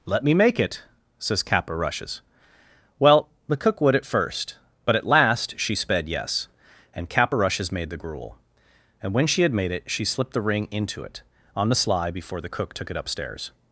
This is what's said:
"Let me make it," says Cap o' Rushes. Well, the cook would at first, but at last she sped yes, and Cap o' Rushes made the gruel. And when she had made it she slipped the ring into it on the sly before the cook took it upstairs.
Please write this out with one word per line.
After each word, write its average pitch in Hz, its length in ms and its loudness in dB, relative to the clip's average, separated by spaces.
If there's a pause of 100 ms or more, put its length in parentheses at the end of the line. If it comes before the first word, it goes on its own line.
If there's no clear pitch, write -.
"Let 107 180 0
me 147 100 4
make 220 260 4
it," - 240 -2 (360)
says - 240 -2
Cap - 260 0
o' 85 40 -6
Rushes. - 480 -6 (800)
Well, 147 300 6 (180)
the 147 100 0
cook - 240 0
would 139 140 4
at - 100 0
first, - 520 -4 (280)
but 113 100 2
at 110 100 -2
last 127 540 4
she - 160 -2
sped 85 340 -2
yes, - 380 -6 (460)
and 87 160 -8
Cap - 260 2
o' - 20 0
Rushes 98 360 0
made 85 180 -4
the 82 80 -8
gruel. 71 400 -10 (640)
And 98 120 -4
when 139 140 2
she 180 140 0
had 165 120 4
made 95 180 0
it 87 180 -6
she - 160 -4
slipped - 300 -4
the 120 80 0
ring 104 280 0
into 104 340 -4
it - 180 -16 (340)
on 104 140 2
the 123 60 4
sly 87 360 0
before 90 300 -8
the 85 80 -10
cook - 240 -6
took - 160 -10
it 85 60 -8
upstairs. 71 560 -8 (200)